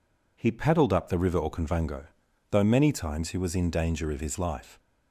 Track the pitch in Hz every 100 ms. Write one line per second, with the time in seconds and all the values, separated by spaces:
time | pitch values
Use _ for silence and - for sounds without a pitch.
0 | _ _ _ _ 117 - 139 165 127 92
1 | - 90 92 82 76 - 78 85 78 69
2 | 71 _ _ _ _ 104 104 123 151 -
3 | 78 76 82 92 90 90 87 85 82 80
4 | 80 69 76 - 87 69 - - _ _
5 | _